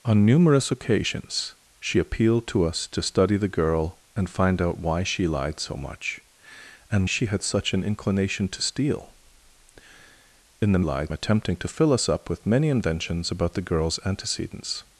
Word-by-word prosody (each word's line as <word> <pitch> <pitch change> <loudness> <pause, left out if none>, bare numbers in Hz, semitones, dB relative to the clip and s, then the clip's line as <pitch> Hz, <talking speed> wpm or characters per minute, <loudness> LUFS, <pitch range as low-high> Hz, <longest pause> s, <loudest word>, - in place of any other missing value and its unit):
On 105 -4 +5
numerous 140 +2 +6
occasions - - -1 0.3
she - - +1
appealed 115 +1 +2
to 95 -6 +2
us 80 0 -1
to - - -5
study 95 +2 +3
the 100 -1 -1
girl 80 +1 0 0.2
and 95 - -1
find 95 +1 +1
out 85 -1 -1
why 80 +2 -1
she 95 -1 0
lied 75 -1 -3
so - - -5
much - - -7 0.7
and 95 -3 +1
she 95 - +1
had 100 -6 -2
such 100 - 0
an 95 - 0
inclination 100 -1 -1
to - - -9
steal, - - -1 1.5
in 105 -3 +3
the 90 -2 +3
lied 75 -1 -2
attempting 105 +2 0
to - - -6
fill 155 - +3
us 120 - +3
up - - -1
with - - -6
many 130 +9 +4
inventions 85 - -1
about 85 0 -2
the 100 - -3
girl's 80 -2 -1
antecedents. 95 +1 -4
95 Hz, 170 wpm, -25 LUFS, 85-105 Hz, 1.5 s, numerous